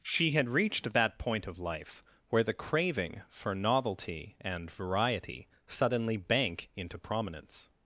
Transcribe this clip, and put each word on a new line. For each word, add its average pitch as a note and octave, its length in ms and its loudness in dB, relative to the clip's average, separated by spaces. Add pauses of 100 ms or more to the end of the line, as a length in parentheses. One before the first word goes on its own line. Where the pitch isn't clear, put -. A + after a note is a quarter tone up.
She E3 280 2
had C#3+ 180 4
reached D3 440 0
that A#2 260 4
point A2+ 260 -2
of F2+ 140 -8
life E2 440 -6 (260)
where A2+ 140 6
the A2 120 0
craving C3+ 760 0
for - 240 -6
novelty G2 880 0
and E2+ 300 -4
variety F#2+ 760 0 (200)
suddenly A#2 500 2
bank G#2 580 0
into F2+ 220 -8
prominence. G2 720 -6 (160)